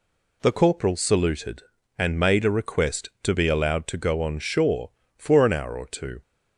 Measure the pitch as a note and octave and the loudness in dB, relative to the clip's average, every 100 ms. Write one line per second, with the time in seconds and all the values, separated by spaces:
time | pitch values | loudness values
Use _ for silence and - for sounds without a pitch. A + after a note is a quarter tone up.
0 | _ _ _ _ B2+ - E3+ E3+ G2 F2+ | _ _ _ _ -2 4 2 2 -2 -2
1 | - F#2+ E2+ D#2 - D2 _ _ _ - | 0 2 2 -2 -8 -14 _ _ _ -4
2 | F2 E2 F2+ G2+ A2 G#2 - - D2+ - | -2 2 2 4 2 -2 -2 -2 0 -2
3 | - _ - F2+ D#2+ D#2 D2+ D#2+ D#2+ F2 | -12 _ -2 0 2 2 0 -2 -4 -6
4 | E2+ D#2+ D#2+ D2+ - - D#3+ C2+ A#1+ _ | -2 -2 -4 -6 -4 0 0 -2 -8 _
5 | _ _ - D3+ B2 D#2+ B1 A#1+ B1+ - | _ _ 2 4 4 0 -4 -10 -10 -10
6 | C2+ B1 _ _ _ | -10 -10 _ _ _